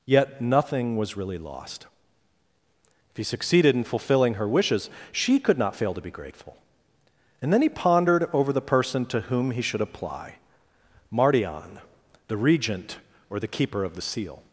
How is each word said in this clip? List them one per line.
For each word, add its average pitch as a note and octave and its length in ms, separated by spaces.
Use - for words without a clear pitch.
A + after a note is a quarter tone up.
Yet C3+ 360
nothing B2 560
was G#2+ 200
really F#2+ 200
lost. D2+ 480
If - 60
he A2 60
succeeded D3+ 520
in B2 80
fulfilling B2 520
her G#2+ 120
wishes, B2 420
she - 280
could G3 180
not G#2 180
fail G2 200
to F2 80
be F2 100
grateful; - 440
and C#3 100
then A#3+ 100
He D#4 80
pondered F3 600
over C#3 220
the C3 80
person B2+ 460
to A#2 140
whom B2+ 300
he A#2+ 100
should G#2+ 200
apply D2+ 540
Mardion, A2+ 680
the A2 100
Regent, A#2 600
or G#2 100
the A2 80
Keeper G#2 360
of E2+ 120
the F2 60
Seal? F2 400